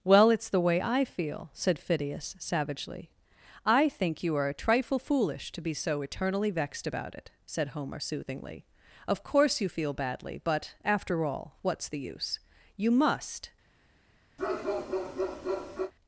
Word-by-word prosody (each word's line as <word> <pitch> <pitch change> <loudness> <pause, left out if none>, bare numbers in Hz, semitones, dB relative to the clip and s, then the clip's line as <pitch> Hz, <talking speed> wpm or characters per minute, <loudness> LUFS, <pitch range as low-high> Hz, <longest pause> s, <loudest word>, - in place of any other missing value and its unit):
"Well, 200 +4 +10
it's 225 0 +1
the 190 - +4
way 175 0 +4
I 260 +6 +3
feel," 160 - -5
said 180 -4 +1
Phidias, 145 +1 -2
savagely. 150 -6 -3 0.6
"I 255 +8 +8
think 185 - -2
you 165 -3 +1
are 140 -1 +2
a - - -3
trifle 240 - +3
foolish 255 - 0
to 175 - -8
be 160 -1 -3
so 150 -1 -1
eternally 190 +8 0
vexed 160 -7 -3
about - - -4
it," - - -16
said 150 -3 -2
Homer, 145 0 -7
soothingly. 145 -3 -6 0.4
"Of - - 0
course 290 0 +5
you 195 -4 0
feel 155 -4 -2
badly, 130 -2 -5
but, 155 -2 -1
after 185 -5 +2
all, 145 0 -5
what's 185 -4 -1
the 150 - -6
use? 135 - -4 0.3
You 225 +4 +2
must 270 +6 +2
175 Hz, 145 wpm, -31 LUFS, 150-220 Hz, 0.6 s, Well